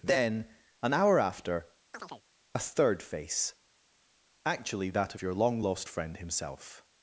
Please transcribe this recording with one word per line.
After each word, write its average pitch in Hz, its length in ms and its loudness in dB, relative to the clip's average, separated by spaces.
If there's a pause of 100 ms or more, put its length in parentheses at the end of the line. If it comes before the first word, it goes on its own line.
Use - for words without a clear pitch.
Then, 113 440 2 (340)
an 139 120 2
hour 185 260 6
after, 87 480 -2 (840)
a 156 60 -2
third 113 440 2
face - 520 -6 (920)
actually 107 440 -4
that 98 240 0
of - 100 -10
your 92 100 -2
long 113 280 2
lost 95 300 -2
friend 82 320 -8
himself. 82 640 -8 (200)